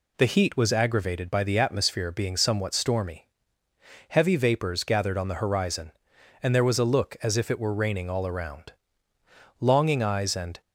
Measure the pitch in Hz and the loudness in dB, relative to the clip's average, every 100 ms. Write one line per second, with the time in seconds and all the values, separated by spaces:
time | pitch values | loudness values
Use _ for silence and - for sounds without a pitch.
0 | _ - 123 202 190 - 113 110 120 113 | _ 0 2 4 2 2 0 2 2 0
1 | 92 90 90 101 101 101 127 98 - - | -2 -6 -4 -2 0 0 0 0 -4 -2
2 | 87 85 95 92 - 104 95 - - 117 | -6 -4 -4 0 0 0 -2 -2 0 0
3 | 92 80 _ _ _ _ _ _ - - | -2 -10 _ _ _ _ _ _ -20 -20
4 | _ 156 165 170 120 117 92 87 - 107 | _ 2 4 4 2 2 -2 -4 0 0
5 | 98 95 92 87 107 98 90 87 80 _ | 0 -2 -4 -2 0 0 -2 -6 -10 _
6 | _ _ - _ 131 123 123 120 117 131 | _ _ -20 _ 2 4 4 2 2 2
7 | - - 113 107 - 117 107 104 107 98 | 0 -4 -2 0 -2 -2 -2 0 -2 -2
8 | 90 92 95 90 82 71 - _ _ _ | -4 -4 -4 -6 -8 -12 -20 _ _ _
9 | _ _ _ - - _ 120 135 156 143 | _ _ _ -20 -20 _ 4 4 4 2
10 | 107 101 98 95 87 85 _ | 0 0 -2 -4 -6 -12 _